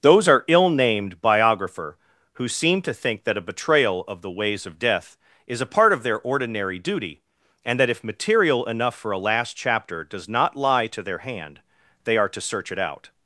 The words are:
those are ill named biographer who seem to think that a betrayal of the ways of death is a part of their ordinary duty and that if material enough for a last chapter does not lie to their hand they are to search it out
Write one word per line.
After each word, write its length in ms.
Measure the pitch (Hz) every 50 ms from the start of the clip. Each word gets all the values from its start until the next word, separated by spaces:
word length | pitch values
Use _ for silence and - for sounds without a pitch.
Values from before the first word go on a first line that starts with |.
those 260 | - 143 170 214 190
are 180 | 175 139 123 -
ill 220 | - 165 175 185 180
named 520 | 160 135 131 120 110 104 101 98 90 82
biographer 760 | - 113 107 107 110 113 110 92 98 90 - - 82 76 76 _ _ _ _ _ _ _ _
who 140 | - 123
seem 340 | 120 - - - 165 180 190
to 120 | 180 160 123
think 300 | - - 127 113 113 _
that 140 | 113 104
a 40 | 104
betrayal 640 | 87 90 95 - - - 156 147 127 104 92 90 92
of 140 | - 101 87
the 100 | 92 95
ways 340 | 87 95 104 104 104 98 -
of 140 | 95 78 80
death 380 | 120 120 104 90 - - - _ _ _ _ _ _
is 160 | - 120 117
a 40 | 127
part 280 | - - 202 226 220 190
of 100 | 131 113
their 160 | 123 107 107
ordinary 600 | - 123 135 139 127 117 113 107 98 95 92 92
duty 420 | 90 - 208 175 110 82 73 _ _ _ _ _ _ _ _ _ _
and 160 | 120 123 127
that 100 | 131 120
if 140 | 113 - -
material 640 | 110 104 - - - 220 226 196 156 135 120 -
enough 300 | - 113 117 120 123 -
for 160 | - - 110
a 80 | 101 95
last 360 | 95 104 110 113 123 - -
chapter 480 | - - 131 117 110 - - 87 82 80
does 240 | _ - 95 87
not 280 | 98 113 120 151 - -
lie 320 | 139 139 135 131 123 117
to 160 | 110 - - 90
their 160 | 98 90 85
hand 400 | - 131 123 92 80 76 73 - _ _ _ _ _ _ _ _ _
they 140 | 120 113
are 120 | 110 104 98
to 120 | - 101
search 300 | - - 117 101 92 -
it 80 | 92 95
out 320 | 92 80 69 - - - _ _ _